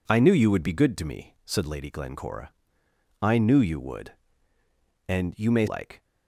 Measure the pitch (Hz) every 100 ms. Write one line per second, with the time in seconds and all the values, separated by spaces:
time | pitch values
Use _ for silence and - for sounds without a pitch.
0 | - 113 143 185 110 98 80 82 143 104
1 | 76 53 - _ - - 76 76 71 78
2 | 67 67 - 55 - _ _ _ _ _
3 | _ _ 101 117 107 143 95 76 65 55
4 | 52 _ _ _ _ _ _ _ _ _
5 | - 92 90 95 107 117 107 50 - -
6 | _ _